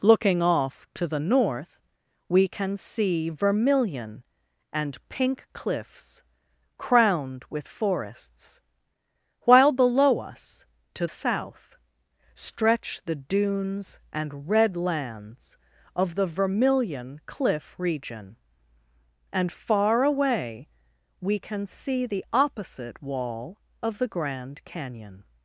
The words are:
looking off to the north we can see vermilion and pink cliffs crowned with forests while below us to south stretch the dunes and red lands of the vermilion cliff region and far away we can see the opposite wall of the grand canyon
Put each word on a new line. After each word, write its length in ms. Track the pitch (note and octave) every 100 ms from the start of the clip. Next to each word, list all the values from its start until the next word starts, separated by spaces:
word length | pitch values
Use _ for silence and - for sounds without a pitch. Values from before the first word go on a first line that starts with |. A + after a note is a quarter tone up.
looking 380 | G#3 A3+ G3+ F3+
off 460 | F3 E3 C3+ - -
to 100 | -
the 140 | E3+ D3+
north 600 | D#3+ C4 F#3+ B2 E3 _ _ _ _ _ _
we 200 | F3+ F#3+
can 280 | - G3
see 540 | G3 - - G3+ E3+ D#3+
vermilion 960 | D#3 G3+ G#3 B3 C#4 A3+ C#3 A2 A2+ _ _ _ _ _
and 240 | D3+ D3+ - _
pink 380 | - C4 C4 _
cliffs 720 | - G#3+ C3+ - - - - _ _ _ _ _ -
crowned 680 | - A#3+ A3 E3+ C3 C3 -
with 160 | D3+ -
forests 920 | - G#3 E3+ G#2 A#2+ - _ - - _ _ _ _ _ _ _ _
while 300 | - B3 C#4
below 460 | B3+ B3 B3 C#4+ F3+
us 480 | G2+ - - - - _ _
to 100 | - E3+
south 680 | - B3+ F#3 G2 - _ _ _ _ _ _ _
stretch 680 | - - - A3 A#3 - -
the 120 | - D3+
dunes 840 | C3+ G3 G3+ G3 F#3+ G3 G3 - _
and 360 | - G3+ - D3
red 280 | A3 A3 F3
lands 840 | F3+ D#3+ B2+ A2 G#2 C3+ - - _ _ _ -
of 180 | F#3
the 120 | E3+ F#3
vermilion 920 | D#3+ F#3+ G3 C4 C4+ A3 C3+ B2 D3 -
cliff 480 | - B3+ D3+ - -
region 600 | F3+ D3+ - A2+ G2 A2+ _ _ _ _ _ _ _ _ _
and 180 | F#3+ F3+
far 540 | - - G#3 G#3 A#3
away 640 | C#4+ C#4 C#4 A3 B2 A2 C#3+ _ _ _ _ _
we 200 | F3+ G#3
can 260 | - G3+ G3+
see 400 | - - C4 B3
the 180 | G3 -
opposite 680 | A#3+ C#4+ - - - A#2+ -
wall 560 | C#3 C3+ B2 A2+ C3 G3+ _ _
of 160 | A3+ G#3
the 100 | B3+
grand 560 | F3 C#3+ C3 B2+ C#3+
canyon 600 | - E3+ C3+ A#2+ G#2 F#2+ - _